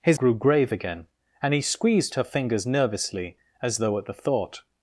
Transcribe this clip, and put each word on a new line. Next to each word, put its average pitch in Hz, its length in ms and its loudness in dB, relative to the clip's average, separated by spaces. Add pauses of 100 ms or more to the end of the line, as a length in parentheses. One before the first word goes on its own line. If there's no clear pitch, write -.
His 160 180 4
grew 127 220 4
grave 135 380 2
again, 87 360 -6 (340)
and 143 120 0
he 147 80 0
squeezed 214 540 0
her 131 80 0
fingers 117 420 -2
nervously 107 720 -2 (240)
as 120 160 -2
though 107 200 0
at 98 80 -4
the - 80 -10
thought. 117 480 -4 (220)